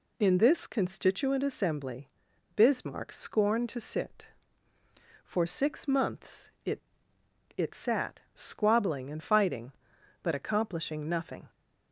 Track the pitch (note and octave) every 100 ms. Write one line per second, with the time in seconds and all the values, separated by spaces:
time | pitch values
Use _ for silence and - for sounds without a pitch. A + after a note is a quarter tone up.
0 | _ _ G3+ F3+ A3+ E4+ - - F#3 -
1 | F#3 F#3+ C4+ C4+ C#4 - F3 D3+ C#3 B2
2 | C#3 _ _ _ _ - A#3+ C4+ - E3+
3 | - - - A3 G3+ A3+ A#3+ A#3+ - F3+
4 | B2+ - - _ _ _ _ _ _ _
5 | _ - _ F3+ E3+ - D4 - - C4+
6 | F3 A2 - - - _ - D3+ _ _
7 | _ _ _ _ _ - E3+ - - G#3+
8 | A2+ - _ - - - G#3 A#3 G3 C#3
9 | C3 D#3 - G#3+ G3 B2 A#2+ _ _ _
10 | - _ F3 C#3+ - G#3+ A3 E3 - D3+
11 | D3+ E3+ - - - _ _ _ _